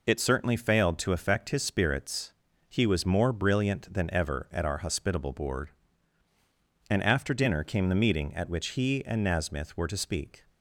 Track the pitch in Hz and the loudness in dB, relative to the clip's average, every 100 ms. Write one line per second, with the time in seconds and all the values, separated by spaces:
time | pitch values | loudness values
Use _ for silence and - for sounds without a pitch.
0 | - 110 - 131 120 117 - 110 90 85 | 2 0 4 2 2 0 4 4 4 2
1 | - 87 - 98 - 143 - - 85 69 | -2 0 0 -2 0 -4 -2 0 0 0
2 | - - - _ _ _ _ - 117 90 | -4 -10 -10 _ _ _ _ 0 2 2
3 | 92 95 123 110 98 101 104 98 - 95 | 2 2 2 2 2 2 2 -2 -6 -4
4 | 82 90 82 67 - - 78 71 - - | -2 0 -2 -4 -4 -4 -2 -2 -4 -4
5 | 98 87 69 65 71 65 71 _ _ _ | -2 -2 -4 -6 -6 -6 -8 _ _ _
6 | _ _ _ _ _ _ _ _ _ 101 | _ _ _ _ _ _ _ _ _ 0
7 | 98 131 - 131 131 78 76 107 92 92 | 2 0 0 0 2 0 0 0 2 4
8 | 113 78 73 85 87 85 - - 131 135 | 4 2 -2 -4 -4 -4 -4 -4 -2 -2
9 | - 113 101 82 76 73 76 - 85 - | -4 -2 2 0 -2 -6 -8 -4 -4 -4
10 | - 87 - - _ _ | -4 -6 -6 -16 _ _